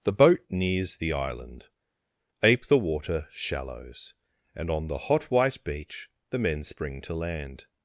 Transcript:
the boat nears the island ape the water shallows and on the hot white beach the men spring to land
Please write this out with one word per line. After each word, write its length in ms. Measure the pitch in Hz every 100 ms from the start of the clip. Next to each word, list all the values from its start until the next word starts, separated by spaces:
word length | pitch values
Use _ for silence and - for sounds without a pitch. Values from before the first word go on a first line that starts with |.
the 80 | -
boat 280 | 98 147 180 _
nears 480 | 92 92 92 87 -
the 160 | 80
island 540 | 73 67 62 62 62 - _ _ _ _ _ _ _
ape 240 | 110 123 -
the 120 | 143
water 480 | 90 76 - 82 76
shallows 840 | - - 69 65 62 62 60 - _ _ _ _
and 160 | - 82
on 160 | 78 80
the 120 | 69
hot 260 | - 151
white 380 | - 123 131 -
beach 440 | - 73 76 - - _ _
the 80 | 127
men 240 | 98 76
spring 380 | 76 - 76 67
to 120 | -
land 520 | 82 85 82 69 67 - _